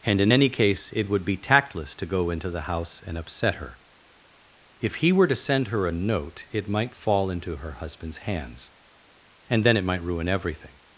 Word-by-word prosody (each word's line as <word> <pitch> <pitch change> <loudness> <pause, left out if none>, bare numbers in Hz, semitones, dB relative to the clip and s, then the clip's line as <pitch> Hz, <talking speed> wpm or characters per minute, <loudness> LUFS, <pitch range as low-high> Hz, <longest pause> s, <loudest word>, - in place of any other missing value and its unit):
And 100 -3 +3
in 100 +2 +5
any 135 +2 +7
case 100 -6 +1
it 110 -2 -2
would 100 -4 0
be 95 -1 -1
tactless 100 - +3
to - - -6
go 90 -3 -1
into 85 +2 -4
the 85 -1 -6
house 85 +1 -5
and 85 -1 -8
upset 80 - -1
her. - - -13 1.0
If - - -3
he 165 +3 +4
were 185 -1 +6
to - - +1
send 135 -4 +1
her 100 -4 -1
a 85 - -1
note 90 -2 -3
it 105 -1 -4
might 110 +4 -2
fall 100 -3 +1
into 90 -2 -6
her - - -11
husband's 80 -1 -10
hands, - - -7 0.8
and 115 -3 +3
then 120 -1 +7
it 100 - +1
might 90 -1 -1
ruin 85 0 -4
everything. 85 -4 -4
95 Hz, 200 wpm, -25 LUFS, 85-110 Hz, 1.0 s, any